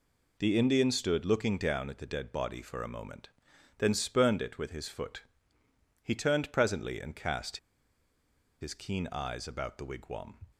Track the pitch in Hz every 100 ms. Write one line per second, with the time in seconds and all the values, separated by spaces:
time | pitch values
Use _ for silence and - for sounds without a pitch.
0 | _ _ _ _ 107 107 127 135 127 123
1 | 92 82 85 110 113 95 85 69 67 67
2 | 69 73 64 76 62 62 60 64 58 58
3 | 52 50 - _ _ - _ _ 110 107
4 | - 127 123 98 64 - 73 80 - -
5 | 76 - _ _ _ _ _ _ _ _
6 | - 117 147 147 143 - 113 98 62 62
7 | 76 - 85 64 - - _ _ _ _
8 | _ _ _ _ _ _ 76 - - 95
9 | 85 - 65 62 - 67 62 - 67 65
10 | - 57 50 - -